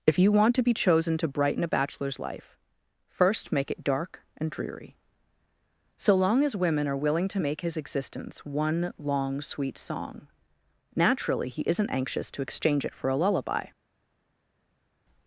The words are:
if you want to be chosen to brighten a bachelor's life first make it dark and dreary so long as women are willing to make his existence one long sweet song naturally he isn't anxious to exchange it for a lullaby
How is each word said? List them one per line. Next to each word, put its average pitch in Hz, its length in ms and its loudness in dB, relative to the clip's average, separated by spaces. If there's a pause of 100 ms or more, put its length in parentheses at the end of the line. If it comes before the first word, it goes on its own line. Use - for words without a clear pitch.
if 156 100 4
you 190 140 6
want 208 240 4
to 254 80 2
be 240 100 2
chosen 165 460 2
to 160 80 0
brighten 143 360 0
a 170 40 -2
bachelor's 139 500 -2
life - 400 -10 (500)
first - 440 0
make 139 180 0
it - 140 -6
dark - 380 -2 (140)
and 160 140 -4
dreary - 460 -8 (1000)
so - 200 4
long 196 280 4
as 277 120 0
women 160 320 2
are 139 100 0
willing 151 300 2
to 196 120 -2
make 151 220 0
his 170 160 -4
existence - 680 -6
one 156 520 0
long 139 440 -2
sweet 143 360 -6
song - 520 -8 (680)
naturally 160 540 2
he - 140 -6
isn't 185 260 0
anxious - 420 -2
to - 100 -6
exchange 147 440 0
it - 80 -4
for - 160 -4
a 135 80 0
lullaby 165 480 0 (1600)